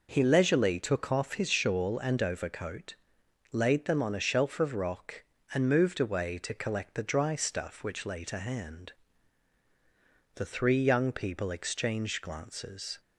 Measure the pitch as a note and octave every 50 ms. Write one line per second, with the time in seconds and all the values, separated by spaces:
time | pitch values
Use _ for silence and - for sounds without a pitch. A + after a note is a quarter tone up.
0 | _ - - C#3+ C3 B2+ D3 F3 F#3 - F3+ C3+ A2 F#2+ F2 F2+ - - C#3+ -
1 | - - C3 C3+ C3+ - - - G3 - - - - - F#2 F#2 F2+ F#2+ A2+ B2
2 | B2+ C3 B2+ A#2+ A2+ F2+ F2+ - - E2+ - - F#2 E2 F2+ - - - - _
3 | _ _ _ _ _ _ _ _ _ _ - A2+ A#2 B2 C#3+ D3 - - E3 D3
4 | B2 G#2+ G2+ G2 - - - B2 C#3+ C#3 - - D#3+ D3 C3 G2+ F#2 F2+ F2+ -
5 | _ - - - _ _ _ _ _ _ - C3+ C3 B2+ C#3 D#3+ F3+ F3+ - -
6 | C3+ G#2+ G2+ F2+ F2 F2 F2+ F2 - - - - - A2+ G#2+ G2+ F#2+ _ _ -
7 | A2 - - C#3 C#3+ D#3 D#3 C#3+ - - - F2+ D2 - - - - G#2+ F#2 -
8 | - G2+ F#2+ E2+ E2+ - - F#2+ F#2+ A#2 C3 A#2+ F2+ D#2 D#2 E2+ F2+ - - _
9 | _ _ _ _ _ _ _ _ _ _ _ _ _ _ _ _ _ _ _ _
10 | _ _ _ _ _ _ _ - G2 - - - B2 B2 C3 C3 C3 C3 B2+ B2
11 | B2+ C3 - - - G2 F2+ - G#2 F#2 F2 F2 - - - - - A#2 A2 A2
12 | A2 G2+ - - - - D#2+ D#2 - - - - - - G2 F#2+ - - - -
13 | _ _ _